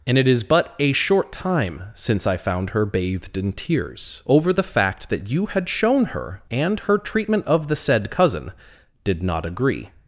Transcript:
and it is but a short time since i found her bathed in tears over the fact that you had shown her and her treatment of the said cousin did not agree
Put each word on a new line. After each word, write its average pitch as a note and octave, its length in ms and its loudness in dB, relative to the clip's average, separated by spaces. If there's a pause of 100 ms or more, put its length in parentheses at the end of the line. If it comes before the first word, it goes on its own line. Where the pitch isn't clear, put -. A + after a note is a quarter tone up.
and B2+ 100 2
it C3 100 4
is B2 160 4
but - 360 2
a C#3+ 140 2
short - 380 2
time G2 520 -2 (100)
since - 320 0
i F#2+ 120 2
found F#2+ 340 -2
her G#2+ 140 2
bathed F#2 520 -4
in F#2+ 160 -2
tears - 720 -4
over D#3 260 4
the F3+ 120 2
fact - 460 -2
that G2 200 -2
you E3+ 180 0
had F#3 220 -2
shown B3 360 2
her C#2+ 440 -8
and E3 300 -2
her G3+ 180 2
treatment G#3+ 460 -2
of D#3 240 0
the D3+ 80 0
said A2+ 340 0
cousin F#2+ 420 0 (520)
did F2+ 180 0
not E2 220 -2
agree F2 460 -2 (180)